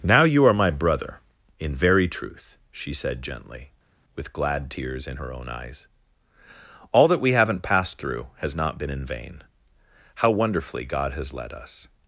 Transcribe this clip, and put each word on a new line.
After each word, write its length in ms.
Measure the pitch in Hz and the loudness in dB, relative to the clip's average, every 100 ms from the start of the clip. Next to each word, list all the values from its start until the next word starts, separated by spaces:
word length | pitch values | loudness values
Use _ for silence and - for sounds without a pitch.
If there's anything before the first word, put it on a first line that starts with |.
"Now 200 | 85 120 | 6 6
you 220 | 160 143 | 6 6
are 80 | 131 | 6
my 180 | 104 95 | 6 2
brother 500 | 71 82 76 - - _ _ _ _ | 2 0 0 -4 -16 _ _ _ _
in 160 | 78 | -8
very 320 | 69 87 95 90 | 0 4 4 2
truth," 500 | - - - - - _ | -4 -10 -14 -20 -20 _
she 220 | - 71 | -14 -6
said, 280 | 71 67 65 | -4 -4 -6
gently, 500 | 65 62 50 60 67 _ _ _ _ - | -10 -12 -14 -18 -20 _ _ _ _ -12
with 160 | 80 | -10
glad 380 | - 73 71 67 | -4 -2 -2 -6
tears 360 | - 64 65 67 | -8 -6 -8 -10
in 120 | 65 | -10
her 180 | 65 | -10
own 160 | 64 62 | -10 -12
eyes. 360 | 60 60 62 - _ _ _ _ _ - - - - - | -12 -12 -16 -20 _ _ _ _ _ -20 -20 -20 -20 2
"All 140 | 120 160 | 6 6
that 120 | 160 | 6
we 120 | 127 | 4
haven't 300 | 123 110 92 | 4 4 0
passed 360 | - 95 92 - | 2 2 2 -6
through 300 | 71 60 62 _ | -6 -6 -8 _
has 180 | 76 76 | -6 -2
not 220 | 78 - | -4 -4
been 120 | 71 | -8
in 140 | 69 | -8
vain. 400 | 65 60 - - - _ _ _ _ _ _ - | -8 -10 -12 -18 -20 _ _ _ _ _ _ 0
How 140 | 117 | 2
wonderfully 560 | 104 110 90 - 62 65 | 4 2 0 -4 -10 -4
God 260 | 71 69 | -4 -2
has 220 | 69 69 | -4 -8
led 180 | 64 58 | -8 -12
us!" 360 | - - - - _ | -12 -10 -12 -12 _